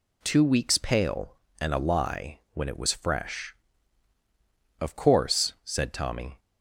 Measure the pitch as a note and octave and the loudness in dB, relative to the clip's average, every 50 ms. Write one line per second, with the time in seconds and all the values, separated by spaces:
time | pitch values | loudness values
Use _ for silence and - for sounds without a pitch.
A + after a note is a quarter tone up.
0 | _ _ _ _ _ - - D3 D3+ C#3+ C3 A#2+ A#2+ - - - - - B2 A2 | _ _ _ _ _ 2 4 4 4 6 4 2 2 0 -2 -2 2 2 2 2
1 | F#2+ C#2 G1+ G1+ G#1 - _ _ _ _ _ - - D#2+ D2 C2+ C#2 E2 E2+ E2 | 2 0 -2 -6 -8 -10 _ _ _ _ _ -6 -2 -2 0 0 2 2 2 2
2 | C2 - - G1+ G1+ D#2 D#2 _ _ _ _ D#2 D2 C#2 G#1+ - A#1 - - - | 0 -2 -4 -8 -8 -12 -14 _ _ _ _ -4 -4 -4 -4 -4 -4 -4 -4 -2
3 | - F2 D#2 B1 - - - - - - - _ _ _ _ _ _ _ _ _ | -2 -2 -2 -2 -4 -8 -10 -12 -12 -14 -16 _ _ _ _ _ _ _ _ _
4 | _ _ _ _ _ _ _ _ _ _ _ _ _ _ _ _ F#2+ - - - | _ _ _ _ _ _ _ _ _ _ _ _ _ _ _ _ -8 -8 -8 2
5 | - D3 C3 E2 C2 - - - - - - _ _ - - - C#2+ B1+ - - | 4 6 6 6 4 0 0 0 -2 -2 -4 _ _ -8 -4 -4 -4 -4 -4 -6
6 | D2 B1 A#1+ A#1+ B1 B1+ C#2 _ _ _ _ _ | -6 -6 -6 -8 -10 -12 -14 _ _ _ _ _